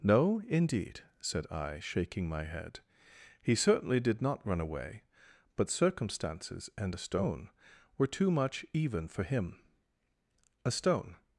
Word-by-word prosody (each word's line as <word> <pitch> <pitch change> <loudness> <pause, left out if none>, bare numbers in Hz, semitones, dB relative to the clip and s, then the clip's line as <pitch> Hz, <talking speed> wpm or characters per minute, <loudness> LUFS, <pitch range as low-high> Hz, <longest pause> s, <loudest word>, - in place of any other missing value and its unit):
"No, 170 - +6
indeed!" 160 - +1 0.2
said - - -1
I, 75 -1 -5
shaking 90 0 -2
my 80 -1 -4
head, 85 +1 -9 0.6
"he 120 - +5
certainly 125 - +5
did 115 -3 +2
not 135 -1 -1
run 90 -5 0
away, 80 -2 -6 0.5
but - - +1
circumstances 110 - -1
and 90 -3 -4
a - - -7
stone, - - -1 0.5
were 135 - +4
too 190 +6 +2
much 135 -4 +1
even 145 - -1
for 100 - -3
him." 95 -7 -2 1.0
"A - - +1
stone?" - - +1
110 Hz, 135 wpm, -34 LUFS, 85-140 Hz, 1.0 s, No